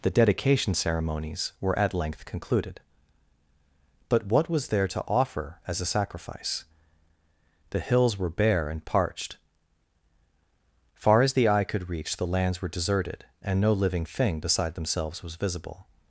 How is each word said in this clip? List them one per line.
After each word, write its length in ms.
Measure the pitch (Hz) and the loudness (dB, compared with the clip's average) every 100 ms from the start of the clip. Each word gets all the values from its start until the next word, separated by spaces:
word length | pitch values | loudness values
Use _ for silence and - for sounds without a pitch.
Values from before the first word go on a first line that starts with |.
The 80 | 101 | 2
dedication 640 | 117 110 95 135 139 - | 4 4 4 2 2 2
ceremonies 800 | 90 85 82 80 78 78 85 - _ | 0 0 0 0 -2 -6 -6 -8 _
were 160 | 95 101 | -2 2
at 160 | 101 | 2
length 320 | 92 80 76 | 0 -2 -6
concluded; 560 | - 85 - - - - _ _ _ _ _ _ _ _ _ _ _ _ _ | -8 -10 0 0 0 -14 _ _ _ _ _ _ _ _ _ _ _ _ _
but 160 | 117 | 0
what 240 | 101 120 165 | 4 2 2
was 200 | 165 - | -4 0
there 180 | 104 98 | 0 0
to 160 | - - | -2 0
offer 520 | 107 131 - 73 - - | 0 0 -4 -8 -12 -8
as 120 | 87 | -6
a 60 | |
sacrifice? 800 | 87 107 101 - - - - - - _ _ _ _ _ _ _ _ _ _ | -2 -2 -4 -8 -12 -10 -8 -8 -10 _ _ _ _ _ _ _ _ _ _
The 100 | 95 | -6
hills 380 | - 123 123 98 | 2 4 4 2
were 140 | 90 | -4
bare 360 | 80 110 90 76 | 0 2 2 -2
and 160 | 78 | -6
parched. 540 | - 101 90 - - - _ _ _ _ _ _ _ _ _ _ _ _ _ _ _ | 0 0 0 -4 -12 -14 _ _ _ _ _ _ _ _ _ _ _ _ _ _ _
Far 260 | _ - 110 | _ 4 6
as 120 | 131 | 6
the 140 | 131 113 | 4 4
eye 160 | 104 | 4
could 240 | 101 101 90 | 2 -4 -4
reach 300 | 85 - - | -6 -6 -4
the 80 | |
lands 380 | 90 92 92 90 | 0 2 0 0
were 140 | 87 90 | -4 -4
deserted, 480 | 87 101 87 - - _ | 0 0 -2 -10 -14 _
and 180 | 98 95 | -2 2
no 120 | 107 | 4
living 300 | 101 95 87 | 4 2 0
thing 360 | 82 - 127 80 | -4 0 0 0
beside 340 | 82 - 82 | -2 0 -2
themselves 480 | 85 78 - 78 82 | -4 -4 -2 -4 -6
was 140 | 85 | -12
visible. 520 | 80 98 85 80 80 - _ _ | -4 -4 -4 -10 -14 -20 _ _